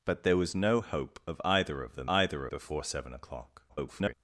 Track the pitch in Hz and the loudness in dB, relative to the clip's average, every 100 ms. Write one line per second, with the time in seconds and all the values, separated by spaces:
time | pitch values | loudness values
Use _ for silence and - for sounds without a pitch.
0 | - 87 95 90 87 95 104 117 - 78 | -2 0 4 4 4 2 4 2 2 -2
1 | 67 - - 80 92 98 85 69 60 - | -4 -8 -10 -4 2 4 2 -4 -6 -6
2 | 64 95 92 73 65 69 - 76 - 73 | 0 2 2 0 -6 -8 -4 -6 -4 -6
3 | 62 62 - 64 - - _ - 69 - | -8 -14 -12 -12 -12 -20 _ -8 -8 -2
4 | 101 - | -4 -2